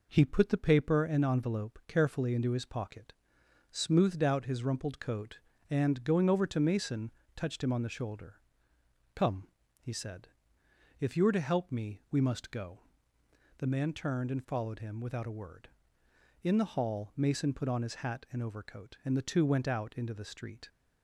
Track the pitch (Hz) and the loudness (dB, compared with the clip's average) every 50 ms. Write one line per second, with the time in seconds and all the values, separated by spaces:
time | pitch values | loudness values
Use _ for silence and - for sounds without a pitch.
0 | _ _ - 170 143 - - - 202 - - 190 - - 156 151 143 - 156 151 | _ _ 4 4 4 6 6 2 2 2 2 0 4 4 4 4 4 2 2 2
1 | 156 165 156 143 143 135 127 127 120 123 113 107 104 110 _ - _ - - 165 | 2 2 2 2 2 4 2 2 0 0 -2 -2 -4 -6 _ -18 _ -2 2 2
2 | 156 139 - - 127 120 120 120 120 123 120 127 - _ - 123 104 - - - | 2 4 2 -2 0 0 0 2 2 0 0 -2 -4 _ -6 -6 -6 -6 -10 -20
3 | - - - _ _ _ _ _ _ _ _ _ _ _ - - - - 160 170 | -20 -20 -20 _ _ _ _ _ _ _ _ _ _ _ -8 -6 0 4 6 6
4 | 190 196 180 156 156 139 139 139 - 123 131 120 120 135 135 131 - 147 - _ | 6 4 2 2 2 2 2 0 -2 -4 -4 -2 0 -2 -2 0 -2 -6 -6 _
5 | - - 117 107 107 110 - - _ _ _ _ _ _ 147 143 143 143 139 127 | -6 -4 -4 -4 -6 -10 -14 -20 _ _ _ _ _ _ 0 2 2 2 0 0
6 | 120 147 160 175 185 185 190 190 196 180 - 160 147 156 185 208 - - 123 110 | 2 2 4 4 4 4 4 2 2 0 2 2 4 4 2 2 0 -4 -4 -6
7 | 110 113 _ _ _ _ _ - - 151 - - 143 131 123 120 117 113 - - | -6 -8 _ _ _ _ _ -6 -6 -6 -4 -2 0 0 0 0 -2 -4 -4 -6
8 | 127 107 107 104 87 85 - _ _ _ _ _ _ _ _ _ _ _ _ _ | -6 -6 -6 -10 -14 -18 -18 _ _ _ _ _ _ _ _ _ _ _ _ _
9 | _ _ _ - 202 127 95 95 98 _ _ _ _ _ _ _ _ 127 113 - | _ _ _ 0 0 0 0 -2 -10 _ _ _ _ _ _ _ _ -8 -8 -8
10 | - 107 92 95 - _ _ _ _ _ _ _ _ _ _ _ _ _ _ _ | -8 -10 -12 -12 -18 _ _ _ _ _ _ _ _ _ _ _ _ _ _ _
11 | 147 127 - 170 185 220 202 190 143 127 175 180 175 _ 127 117 110 104 101 - | -4 -2 2 4 4 4 4 2 0 2 0 0 0 _ -4 -4 -4 -6 -8 -12
12 | _ _ - 143 131 127 120 - - - - 117 98 87 90 - _ _ _ _ | _ _ 2 2 4 4 0 -2 -8 -10 -8 -8 -8 -8 -12 -18 _ _ _ _
13 | _ _ _ _ _ _ _ _ _ _ _ - 139 131 135 135 143 160 151 - | _ _ _ _ _ _ _ _ _ _ _ -4 -2 0 0 0 0 -2 -4 -4
14 | - 151 131 123 127 123 135 135 127 - 139 123 113 110 110 - 117 107 104 110 | -4 -2 -2 0 -2 -2 -2 -4 -4 -2 -4 -2 -2 -4 -6 -8 -8 -8 -6 -6
15 | 120 123 131 120 113 117 107 107 101 82 87 90 - - _ _ _ _ _ _ | -6 -4 -4 -4 -6 -6 -8 -8 -10 -12 -14 -20 -20 -20 _ _ _ _ _ _
16 | _ _ _ _ _ _ _ _ - 175 196 220 220 - - 143 123 110 107 104 | _ _ _ _ _ _ _ _ 0 2 2 2 2 0 0 -2 0 0 -2 -4
17 | 104 - _ 139 139 143 139 - - 143 131 - 143 131 123 120 117 113 - - | -6 -8 _ 0 2 2 2 2 0 -2 -2 0 -2 -2 0 0 -2 -4 -6 -6
18 | - 127 117 - - _ - 120 120 113 104 107 101 - - 110 - - - _ | -6 -6 -6 -6 -10 _ -6 -4 -4 -4 -6 -10 -14 -12 -16 -16 -16 -16 -20 _
19 | _ 135 131 135 131 - - 175 156 139 143 135 127 135 127 110 107 110 - 123 | _ 0 0 0 0 0 2 2 4 4 2 2 2 0 -2 -2 -4 -6 -6 -6
20 | 120 117 110 104 104 - - - - 107 104 - - - _ _ _ _ _ _ | -6 -6 -6 -8 -10 -12 -12 -12 -12 -12 -12 -14 -20 -20 _ _ _ _ _ _